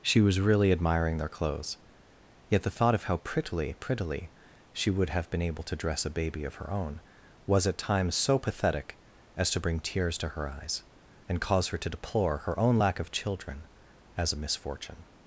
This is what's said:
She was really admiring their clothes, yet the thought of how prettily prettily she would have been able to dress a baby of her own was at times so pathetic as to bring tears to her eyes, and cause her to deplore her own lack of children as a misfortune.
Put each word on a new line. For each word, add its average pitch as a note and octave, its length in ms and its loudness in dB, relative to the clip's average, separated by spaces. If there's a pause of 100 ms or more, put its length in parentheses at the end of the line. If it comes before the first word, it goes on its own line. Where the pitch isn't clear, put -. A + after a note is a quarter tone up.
She - 200 4
was G2 180 6
really G2+ 320 6
admiring E2 460 4
their D#2 120 -4
clothes, D2+ 480 -4 (720)
yet G2+ 140 4
the F#2+ 80 -2
thought A#2 240 4
of G2+ 80 -2
how F2 140 0
prettily - 640 -2
prettily F2+ 520 -4 (420)
she - 160 0
would F#2 220 2
have F2 180 -2
been E2+ 140 -2
able D#2+ 200 -4
to - 120 -6
dress D#2 300 -2
a D#2 100 -6
baby D#2+ 280 -4
of C#2 120 -8
her D2 160 -10
own E2+ 300 -4 (440)
was G2 220 4
at F#2 100 0
times F#2+ 380 0
so C3+ 240 4
pathetic - 580 -2 (400)
as F2+ 140 2
to - 80 0
bring E2 200 0
tears F2 380 -2
to E2 120 -4
her D2 200 -6
eyes, - 340 -8 (460)
and F2 100 0
cause F#2 280 2
her - 100 -6
to - 120 -6
deplore E2 500 -2
her - 200 -2
own A#2 200 4
lack G2+ 220 2
of E2 120 -4
children D#2 560 -6 (500)
as E2 140 0
a - 60 -2
misfortune. - 720 -6 (180)